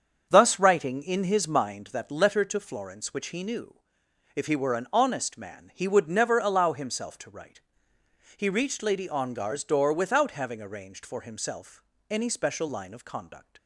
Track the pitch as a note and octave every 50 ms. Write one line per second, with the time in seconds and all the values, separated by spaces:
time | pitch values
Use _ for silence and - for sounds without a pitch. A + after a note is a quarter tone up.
0 | _ _ _ _ _ _ F3 F#3+ A#3+ A#3 - - F#3+ F#3+ F3+ D#3 - C3 B2+ C#3
1 | D3 F3+ F3+ G3 G3 F3 G#3 G#3+ E3+ D#3 D3+ C3+ A2 G#2 G2+ G2+ G2+ - - B2
2 | A2 - C#3+ D#3 F#3 G3+ - G#3+ G3 G3 - G3+ - - C3+ G#2+ G2 F#2+ F#2 G#2+
3 | - - - C#3 - - - E3+ F#3 G#3 A#3+ G3 - - - _ _ _ _ _
4 | _ _ _ _ _ _ _ C#3+ C3+ D3+ D3+ C3+ C3 C3+ A#2+ A#2 B2 - - A3
5 | C4 C4 G#3+ C3 - - - - G#2+ F2 - - E2 F#2 _ - F3+ G3 G3 G3+
6 | E3 D3 F3 G#3+ A#3+ A#3 A#3 A#3 F#3+ G#3 F#3+ F#3 F3 E3 C#3+ A#2 C#3+ B2 - -
7 | A2 - - _ - G#2+ G2+ F#2+ E2+ D2+ _ - _ _ _ _ _ _ _ _
8 | _ _ _ _ _ - - _ G#3 G3+ F3+ A3 C#4 C4+ - - G#3+ G#3+ G3 G3
9 | F#3+ E3+ D#3 C#3+ C3 B2+ A#2+ A2+ G2+ G#2 C3+ C#3+ - - D#3 C#3 C#3 D3 D#3 E3
10 | F#3+ F#3 A#3+ C#4+ D4+ - - D3 C3 A#2 A#2+ A2 G#2+ G2 G#2 G2+ F#2+ F#2+ F#2+ -
11 | - - C3 A#2 - A#2+ A2 G#2+ - D3+ A#2+ F2 F2+ - - - _ _ _ _
12 | _ _ G#3 A3 A#3 A#3+ - - - D3 - - D#3+ D3+ B2+ G#2 F#2+ F#2 G#2 B2
13 | - - - A#2+ F#2+ E2+ D#2+ C#2 _ _ _ - _